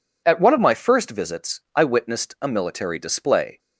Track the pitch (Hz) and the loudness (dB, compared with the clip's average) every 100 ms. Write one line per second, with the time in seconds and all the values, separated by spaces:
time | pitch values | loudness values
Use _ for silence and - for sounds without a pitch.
0 | _ _ 165 165 196 285 165 113 - 254 | _ _ 0 4 4 4 2 2 0 0
1 | - 101 82 85 - - _ - 151 120 | 0 -8 -8 -8 -10 -14 _ 0 2 0
2 | - 117 - - 143 107 87 - 92 82 | -2 -8 -8 -8 -6 -4 -4 -6 -8 -6
3 | 80 - 143 117 65 - _ | -8 -6 0 0 0 -12 _